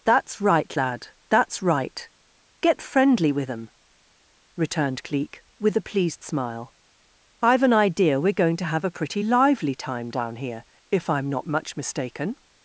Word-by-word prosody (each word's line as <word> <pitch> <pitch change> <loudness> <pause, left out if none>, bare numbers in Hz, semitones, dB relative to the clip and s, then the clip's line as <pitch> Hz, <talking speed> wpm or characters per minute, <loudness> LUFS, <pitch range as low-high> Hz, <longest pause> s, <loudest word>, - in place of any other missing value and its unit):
"That's 225 -1 +2
right, 165 -6 +2
lad, 130 -4 -2 0.2
that's - - +3
right. 470 -1 -1 0.5
Get 335 -2 +3
friendly 260 - +4
with 140 -2 -3
'em!" 115 -3 -8 0.9
returned 150 -5 -1
Cleek 145 0 -5 0.2
with 215 +1 +1
a 220 - +2
pleased 180 -6 -2
smile. 120 -5 -6 0.7
"I've 245 +3 +5
an 260 -3 +6
idea 190 -9 +4
we're 195 +7 +3
going 170 -5 +2
to 185 - -4
have 160 0 -2
a 190 - 0
pretty 165 +5 -4
lively 245 - +3
time 120 -2 -7
down 115 -1 -4
here, 120 -2 -8 0.3
if 190 -4 0
I'm 140 -3 -1
not 140 +4 -4
much 155 +1 -3
mistaken. 145 - -5
160 Hz, 155 wpm, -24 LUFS, 130-205 Hz, 0.9 s, an